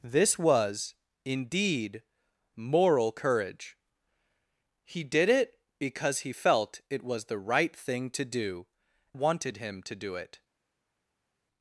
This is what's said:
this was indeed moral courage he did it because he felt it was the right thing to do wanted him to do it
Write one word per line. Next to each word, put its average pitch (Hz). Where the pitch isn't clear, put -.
this 143
was 113
indeed 131
moral 131
courage 110
he 175
did 151
it 254
because 143
he 131
felt 120
it 135
was 120
the 107
right 127
thing 127
to 143
do 107
wanted 139
him 101
to 113
do 95
it -